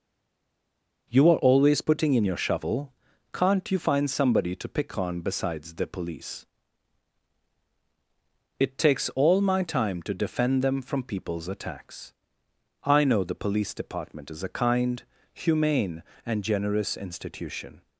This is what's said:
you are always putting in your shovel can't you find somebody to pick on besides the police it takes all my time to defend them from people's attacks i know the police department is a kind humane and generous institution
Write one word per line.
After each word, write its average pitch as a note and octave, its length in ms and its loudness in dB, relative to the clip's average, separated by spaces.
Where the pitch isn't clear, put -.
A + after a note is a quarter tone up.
you C3+ 200 8
are D#3+ 60 6
always C#3 440 6
putting D3+ 360 2
in A2+ 100 4
your F#2+ 160 0
shovel G2+ 560 -2
can't F#3+ 360 0
you F#3 80 2
find C#3+ 320 0
somebody A2 460 2
to - 140 -10
pick - 280 -4
on F2 220 -2
besides E2+ 540 -4
the D#2+ 120 -2
police - 600 -10
it C3+ 180 -2
takes - 380 2
all E3+ 260 4
my F#3+ 220 0
time G#2+ 400 -2
to G2+ 100 -4
defend B2 480 0
them C3+ 200 -2
from C3 220 -6
people's E2+ 460 -6
attacks - 640 -12
i D3 220 4
know A#2 180 2
the F2 120 -4
police G#2 380 -2
department D#2 560 -8
is D#2 140 -8
a F#2+ 60 -6
kind B2 540 0
humane D3 720 0
and G#2+ 180 -2
generous G#2 540 -2
institution E2+ 840 -10